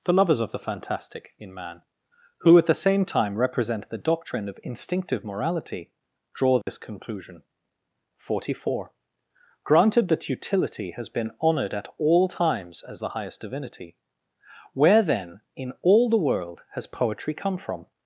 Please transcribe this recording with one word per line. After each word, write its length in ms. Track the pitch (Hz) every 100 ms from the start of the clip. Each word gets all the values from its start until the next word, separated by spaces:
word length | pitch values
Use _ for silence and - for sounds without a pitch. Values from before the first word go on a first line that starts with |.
The 100 | -
lovers 280 | 185 185 127
of 100 | 110
the 80 | 101
fantastic 760 | - 98 - 101 - - - _
in 160 | 101
man, 280 | 92 87 87 _ _ _ _ _ _
who 180 | 165 170
at 80 |
the 80 | 165
same 320 | 143 196 196
time 320 | 185 131 104 101
represent 520 | 131 - 117 110 -
the 100 | 110
doctrine 500 | 156 165 - 113 101
of 80 | 98
instinctive 600 | - 120 - 185 185 113
morality, 680 | 104 98 139 175 - 95 82 _ _ _ _
draw 240 | - 131 127
this 220 | 95 -
conclusion: 640 | - 104 - 104 87 87 _ _ _ _ _ _ _
forty 440 | _ - 107 - 135
four 340 | - 120 90 _ _ _ _ _ _ _
Granted 440 | - 156 214 233 185
that 200 | 170 -
utility 640 | 127 - 190 143 - 95 101
has 120 | 113
been 240 | 120 110 -
honoured 360 | 160 156 101
at 120 | 104 - -
all 280 | 156 170 185
times 540 | - 170 117 87 85
as 180 | - 104
the 100 | 107
highest 320 | 110 101 -
divinity, 540 | 104 135 160 - 85 _ _ _ _ _ _ - -
where 300 | 135 156 220
then 380 | 185 113 87 95 _
in 160 | - 127 -
all 260 | 175 214 240
the 80 | 220
world 460 | 147 104 87 85 _
has 140 | - -
poetry 480 | - 120 107 -
come 220 | 151 196 185
from 280 | - 87 87 _